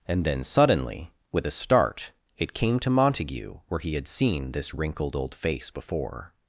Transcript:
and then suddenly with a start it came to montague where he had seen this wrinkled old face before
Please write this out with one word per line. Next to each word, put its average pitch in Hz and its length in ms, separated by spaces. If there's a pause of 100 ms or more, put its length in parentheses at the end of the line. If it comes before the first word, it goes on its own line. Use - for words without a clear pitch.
and 87 180
then 69 180
suddenly 73 680 (200)
with 87 140
a 76 60
start - 600 (260)
it - 160
came 117 260
to 131 100
montague 127 800
where 82 120
he 78 140
had 71 120
seen 73 460
this 71 200
wrinkled 76 440
old 67 180
face 76 360
before 69 640 (160)